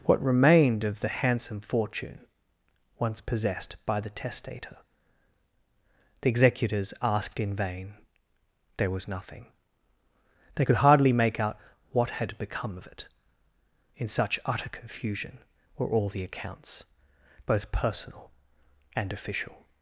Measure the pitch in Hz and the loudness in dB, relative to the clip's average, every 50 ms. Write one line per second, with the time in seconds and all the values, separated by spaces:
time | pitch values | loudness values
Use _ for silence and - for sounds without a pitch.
0 | - - - - 143 135 127 127 131 147 170 165 151 127 113 107 110 107 104 - | 4 2 2 2 2 2 4 6 8 8 8 8 6 6 2 0 -2 -4 -4 -4
1 | - 123 - - - 127 123 117 - - 107 104 - - - 117 107 104 - - | -4 -6 -2 0 0 0 0 0 -4 -6 -8 -10 -6 -2 0 0 0 -2 -6 -10
2 | - - - - - _ _ _ _ _ _ _ _ _ _ _ _ _ _ _ | -10 -10 -14 -18 -20 _ _ _ _ _ _ _ _ _ _ _ _ _ _ _
3 | 123 113 110 - - - 123 110 110 101 90 - - - - - _ - 107 104 | -4 -4 -4 -6 -6 -4 -4 0 0 -2 -2 -2 -8 -10 -10 -8 _ -2 -2 -2
4 | 107 - - - - 123 - - - - - - - - - - _ _ _ _ | -4 -6 -10 -8 -6 -4 -6 -6 -6 -8 -12 -12 -14 -16 -16 -20 _ _ _ _
5 | _ _ _ _ _ _ _ _ _ _ _ _ _ _ _ _ _ _ _ _ | _ _ _ _ _ _ _ _ _ _ _ _ _ _ _ _ _ _ _ _
6 | _ _ _ _ - 135 117 120 131 123 - - 123 107 110 104 98 - - - | _ _ _ _ 0 0 4 6 6 6 6 2 -2 -2 -2 -2 -4 -4 -4 -2
7 | - 117 104 107 104 - - - 110 101 98 98 101 92 90 90 95 101 104 - | 0 2 2 2 0 -2 -2 -4 -4 -4 -2 -2 -4 -4 -4 -10 -12 -14 -16 -20
8 | - _ _ _ _ _ _ _ _ _ _ _ _ _ _ - 110 92 92 92 | -20 _ _ _ _ _ _ _ _ _ _ _ _ _ _ -2 0 0 0 -4
9 | - - 95 92 - - - - - - _ _ _ _ _ _ _ _ _ _ | -6 -6 -8 -8 -10 -12 -18 -18 -20 -20 _ _ _ _ _ _ _ _ _ _
10 | _ _ _ _ _ _ _ _ _ - - - 135 - 123 107 135 143 147 143 | _ _ _ _ _ _ _ _ _ -10 -2 0 4 4 4 6 8 8 8 8
11 | 139 131 120 120 113 113 110 - 110 107 - - - - _ _ _ _ - 123 | 8 6 6 6 4 2 2 0 -4 -4 -4 -8 -20 -20 _ _ _ _ 0 0
12 | 117 - - - 120 104 110 - 110 - - - - 117 92 92 - - - - | 0 0 -2 -4 -4 -4 -4 -8 -10 -8 -8 -8 -8 -8 -8 -10 -14 -16 -16 -16
13 | - - _ _ _ _ _ _ _ _ _ _ _ _ _ _ _ _ _ - | -18 -18 _ _ _ _ _ _ _ _ _ _ _ _ _ _ _ _ _ -8
14 | 123 107 - - 113 98 - - - - 120 110 - - - - - 113 - - | -2 0 2 2 2 0 -2 -4 -2 -4 -4 -4 -4 -8 -12 -12 -12 -14 -10 -6
15 | - 107 104 - - - - - - _ _ _ _ _ _ - 127 - - 113 | -4 -4 -4 -4 -6 -10 -12 -18 -20 _ _ _ _ _ _ -6 -4 0 0 0
16 | 104 101 - 95 92 - - - - 92 - - - - - - - _ _ _ | 0 0 -4 -6 -8 -8 -10 -10 -10 -10 -10 -10 -10 -8 -8 -8 -10 _ _ _
17 | _ _ _ _ _ _ - - - - 113 101 - - - - - 113 101 - | _ _ _ _ _ _ -20 -14 0 0 0 0 0 0 -2 0 0 0 -2 -4
18 | - - - - - - - _ _ _ _ _ _ _ _ _ _ _ - 120 | -10 -12 -16 -18 -20 -20 -20 _ _ _ _ _ _ _ _ _ _ _ -4 -4
19 | 104 92 101 - - - 98 - - - - - - _ _ _ | -4 -4 -6 -6 -6 -6 -6 -6 -8 -8 -14 -20 -20 _ _ _